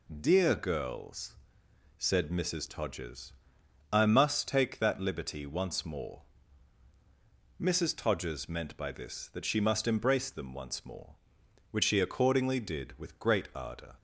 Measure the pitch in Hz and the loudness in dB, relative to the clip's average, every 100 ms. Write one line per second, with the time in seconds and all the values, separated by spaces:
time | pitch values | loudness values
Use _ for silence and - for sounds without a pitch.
0 | - 76 131 190 170 101 92 80 65 55 | -12 -4 4 6 6 2 2 0 0 -6
1 | 50 - - - - _ _ _ - _ | -10 -12 -12 -16 -20 _ _ _ -20 _
2 | - 92 78 87 82 80 - - 76 69 | 2 2 2 -2 -2 -4 -8 -6 -6 -6
3 | 62 64 - - _ _ _ _ _ 107 | -10 -12 -18 -20 _ _ _ _ _ 4
4 | 107 113 143 - - 139 131 - 107 - | 6 6 6 2 0 2 2 0 0 2
5 | 95 82 78 76 71 80 95 - 80 73 | -2 -2 -6 -6 -6 -4 -2 -4 -4 -6
6 | 57 50 - _ _ - - _ - _ | -8 -10 -20 _ _ -20 -20 _ -20 _
7 | _ _ _ _ _ - 180 175 165 - | _ _ _ _ _ -4 0 2 0 0
8 | 117 90 85 73 - 85 78 - 73 67 | 2 2 0 -4 -4 -4 -4 -6 -8 -6
9 | 62 - - 92 - 113 104 107 117 110 | -10 -10 -10 -6 0 2 2 2 2 2
10 | 120 135 - - 67 64 65 - 64 50 | 2 2 -2 -8 -8 -8 -8 -8 -10 -14
11 | - - _ _ _ _ _ 107 - 104 | -14 -20 _ _ _ _ _ 0 2 2
12 | 92 - 127 131 131 131 98 76 64 - | 2 2 4 4 2 -2 -2 -6 -6 -12
13 | 76 - 113 107 - 67 60 60 - - | -14 -2 2 2 0 -10 -8 -10 -16 -20